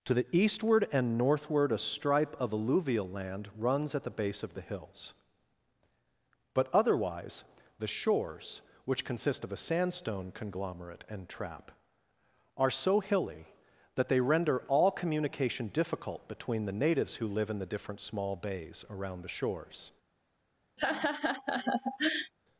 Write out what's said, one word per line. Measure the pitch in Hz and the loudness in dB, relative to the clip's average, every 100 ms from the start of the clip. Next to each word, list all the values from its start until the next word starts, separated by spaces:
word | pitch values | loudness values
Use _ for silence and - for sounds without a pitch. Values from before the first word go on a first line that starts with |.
To | - | 4
the | 120 127 | 2 4
eastward | 170 208 - 220 220 196 | 4 4 4 4 4 4
and | 139 123 117 | 2 2 4
northward | 127 147 - 147 143 | 4 4 2 2 4
a | 110 | 2
stripe | - - 143 143 151 - | -2 -2 2 4 2 -2
of | 120 | 0
alluvial | 107 110 160 151 113 92 | 0 2 2 2 0 0
land | 98 95 98 101 | -4 -6 -6 -8
runs | 107 117 139 151 | -2 0 0 0
at | 143 | -4
the | 123 | -4
base | - 101 98 | -2 -2 -2
of | 101 | -8
the | 92 | -8
hills; | 90 98 76 - - - _ _ _ _ _ _ _ _ _ _ _ _ _ | -8 -8 -8 -14 -14 -16 _ _ _ _ _ _ _ _ _ _ _ _ _
but | - 131 | 0 4
otherwise | 190 226 147 95 85 98 - - - _ _ | 4 4 2 2 -2 -8 -12 -16 -20 _ _
the | 107 | -6
shores, | - 220 180 90 78 - - - - | -2 0 0 0 -8 -12 -14 -18 -12
which | - 131 | -4 -4
consist | - 123 147 127 | -2 -2 -2 -2
of | 98 | -6
a | 98 | -6
sandstone | - 165 180 - - 101 92 | -2 0 0 -2 -4 -4 -6
conglomerate | - 107 92 95 87 87 87 - | -8 -8 -4 -4 -6 -10 -12 -10
and | 104 90 | -10 -10
trap, | - 95 80 - - _ _ _ _ _ _ _ - | -8 -8 -8 -16 -20 _ _ _ _ _ _ _ 0
are | 131 | 0
so | - 185 202 | 2 2 2
hilly | - 202 110 80 - - _ _ _ - | 4 0 0 -8 -16 -20 _ _ _ -2
that | 127 | 4
they | 131 | 4
render | 127 160 160 127 | 6 4 4 0
all | - 139 190 | 2 4 4
communication | 190 175 151 151 - 127 - 110 | 2 0 0 -2 0 -2 -2 -2
difficult | 151 165 - - 85 - | 0 0 -2 -4 -8 -10
between | 107 - 113 | -10 -2 -2
the | 104 | -2
natives | 98 151 147 101 - | 0 2 2 0 -2
who | 110 | -2
live | 101 104 | 0 0
in | 104 | -2
the | 92 | -4
different | 104 - 101 | -4 -6 -10
small | - 107 98 95 | -6 -4 -4 -4
bays | 104 95 80 - - | -4 -6 -8 -12 -12
around | 98 95 90 | -8 -6 -6
the | 87 | -10
shores. | - 123 90 - - - _ _ _ _ _ _ _ _ _ - 311 294 285 269 269 - 247 - 240 247 - 311 339 - _ _ | -4 -2 -2 -8 -14 -16 _ _ _ _ _ _ _ _ _ -2 0 -2 0 -2 -2 -2 -2 0 -2 -2 0 0 0 -6 _ _